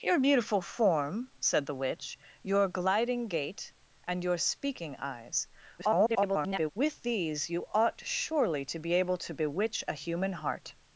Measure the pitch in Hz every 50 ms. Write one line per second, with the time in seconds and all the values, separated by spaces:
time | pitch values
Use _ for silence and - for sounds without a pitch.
0 | - 359 370 302 254 277 285 254 214 - 220 196 180 - - - 233 196 165 151
1 | 143 143 175 226 254 - - - - - - 151 143 156 143 131 135 131 156 -
2 | - - - _ - - - - - 185 196 202 202 185 180 185 180 185 196 214
3 | 240 233 247 240 240 214 180 156 139 147 202 - - - _ _ _ _ _ _
4 | - - 180 180 175 180 180 165 - - - _ - 285 269 - 170 151 135 -
5 | - 139 127 117 113 117 - - - - - - - - - - - 208 185 175
6 | 208 233 233 196 202 190 196 156 147 190 190 185 160 151 _ 202 277 302 - -
7 | - 240 240 208 170 156 151 147 - - 170 175 - - - 214 226 - - -
8 | - - - - - - 320 311 254 185 156 143 139 - - 165 156 170 170 180
9 | 180 175 185 175 - - 156 131 156 147 143 170 208 226 - - - - 156 -
10 | - 170 165 175 190 196 185 156 151 143 123 - _ - - _ _ _ _